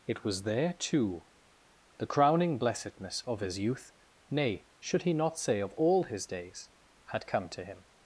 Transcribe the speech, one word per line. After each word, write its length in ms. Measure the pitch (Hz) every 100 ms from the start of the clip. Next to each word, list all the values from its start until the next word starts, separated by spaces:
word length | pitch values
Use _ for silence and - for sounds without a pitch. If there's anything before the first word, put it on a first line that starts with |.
It 180 | - 113
was 200 | 110 95
there 300 | 101 110 170
too 520 | 175 - 160 107 87 - - _ _ _ _ _ -
the 100 | 117
crowning 500 | - 143 165 175 127
blessedness 640 | 120 110 107 - 92 - -
of 140 | 107
his 180 | 98 92
youth 320 | 104 131 - - - _ _
nay, 360 | 143 131 92 - _
should 240 | - 180
he 100 | 180
not 240 | 156 160 165
say 220 | - 107
of 140 | 98
all 280 | - 160 185
his 220 | - 104
days? 460 | - 92 87 - - _ _ _ -
had 160 | - -
come 200 | 110 -
to 140 | -
him. 220 | 92 92 - _